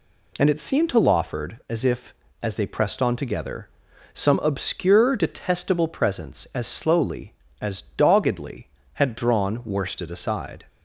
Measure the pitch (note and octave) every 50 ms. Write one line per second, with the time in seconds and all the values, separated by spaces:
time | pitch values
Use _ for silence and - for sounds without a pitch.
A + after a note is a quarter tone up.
0 | _ _ _ _ _ _ _ - - G#3+ A3 - - - C4 C#4+ E4 E4 - A#3+
1 | E3 A2+ F#2 E2+ E2+ - - D#2 D2+ E2+ G#2+ - _ - A#2 A2+ B2 B2+ B2 -
2 | - - - _ _ _ _ _ - A2 G#2+ - G#2 - - - A2 G2+ - -
3 | C3 B2 B2 - C#3 A#2 G#2+ E2 C#2+ C2+ A#1 A#1 - _ _ _ _ _ _ -
4 | - - _ - - C#3+ C#3+ - - D3+ C#3 - - - - - - F#3 G3 G#3+
5 | A#3 C4 C#4 G#3 E3 D3+ - - - - F3+ - - - F3+ E3+ E3 D#3+ - -
6 | B2 G#2 F#2+ - E2 C2+ - - - - - B2+ A#2 - - - - D#3 E3 F3
7 | C3+ F2+ D2+ A#1+ - G#2 _ _ _ _ _ _ G#2+ G#2 G2+ - - - _ -
8 | D3 D#3 F#3 G#3 F#3 C3+ G2 D#2 D2 C#2+ - - - _ _ _ _ _ _ -
9 | C#3+ C3 A2 - A#2+ A#2+ A#2+ G#2 G2 G2 G#2+ A#2+ B2 A2+ F#2+ G2+ F#2+ - - -
10 | F2 D#2+ F2 - - A2+ A2 F#2+ C#2 - - - - - _ _